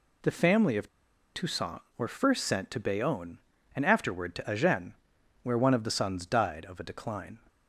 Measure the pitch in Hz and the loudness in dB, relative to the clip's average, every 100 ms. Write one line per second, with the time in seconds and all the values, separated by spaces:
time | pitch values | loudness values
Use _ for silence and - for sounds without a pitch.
0 | _ _ - - 170 214 196 104 - _ | _ _ -4 2 4 6 6 2 -2 _
1 | _ _ _ - 180 - 87 85 _ - | _ _ _ -8 -6 -4 -4 -6 _ -6
2 | 117 - 277 247 - 98 - 120 104 101 | -6 2 2 2 0 -2 -2 -4 -2 0
3 | 120 98 87 82 _ _ _ - 151 220 | 0 -2 -8 -14 _ _ _ -2 2 2
4 | - 90 87 - - 107 170 110 92 - | 0 -4 -6 -6 -6 2 2 2 -4 -18
5 | _ _ _ _ 127 120 131 127 110 - | _ _ _ _ -2 2 4 4 0 -2
6 | 101 92 87 120 98 78 95 92 87 - | -2 -4 0 2 2 -4 -12 -12 -12 -10
7 | - 104 85 110 _ _ | -8 -8 -10 -18 _ _